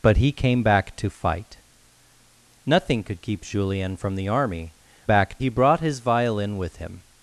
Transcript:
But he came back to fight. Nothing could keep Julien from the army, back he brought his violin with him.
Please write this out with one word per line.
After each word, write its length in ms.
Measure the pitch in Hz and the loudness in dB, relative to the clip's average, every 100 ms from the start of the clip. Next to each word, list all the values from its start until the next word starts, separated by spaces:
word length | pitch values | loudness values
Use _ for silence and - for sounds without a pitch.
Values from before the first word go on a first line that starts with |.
But 140 | 113 104 | 6 4
he 140 | 135 | 2
came 320 | - 131 123 | 2 0 2
back 320 | 110 101 - | 4 2 2
to 160 | - 104 | -6 -8
fight. 480 | - 92 85 - - _ _ _ _ _ _ _ _ _ _ | -2 -4 -4 -8 -20 _ _ _ _ _ _ _ _ _ _
Nothing 380 | - 170 - 120 | 0 0 2 -4
could 180 | 98 95 | -4 -8
keep 220 | - 104 | -6 -6
Julien 520 | - 101 98 98 92 | -4 -2 -2 -2 -4
from 200 | 95 101 | -4 -6
the 140 | 95 95 | -4 -2
army, 440 | 120 127 85 80 _ _ _ - | -2 -2 -6 -10 _ _ _ 2
back 320 | 104 95 - | 2 2 -2
he 120 | 131 | -4
brought 320 | 113 135 160 | 2 2 2
his 180 | 160 131 | -2 -4
violin 580 | 120 117 120 104 101 101 | -2 0 0 -2 -4 -4
with 200 | 90 - | -8 -8
him. 260 | 82 90 _ _ | -14 -14 _ _